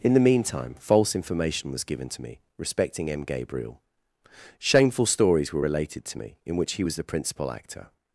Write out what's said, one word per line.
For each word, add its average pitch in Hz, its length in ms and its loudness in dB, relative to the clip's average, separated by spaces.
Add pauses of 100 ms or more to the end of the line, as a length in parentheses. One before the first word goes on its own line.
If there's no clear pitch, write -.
In 123 140 4
the 131 40 10
meantime, 117 600 2
false 107 360 4
information 82 560 -2
was 67 120 -8
given 64 260 -8
to - 140 -12
me 58 160 -14 (180)
respecting 87 500 -4
M. 73 160 -6
Gabriel; 62 580 -8 (760)
shameful 131 480 4
stories 85 480 2
were 76 80 0
related 73 460 -2
to - 140 -10
me, 55 280 -12
in 85 100 -4
which 87 180 -2
he 98 100 -4
was 85 160 -2
the 80 60 -8
principal 73 460 -6
actor. - 380 -14 (260)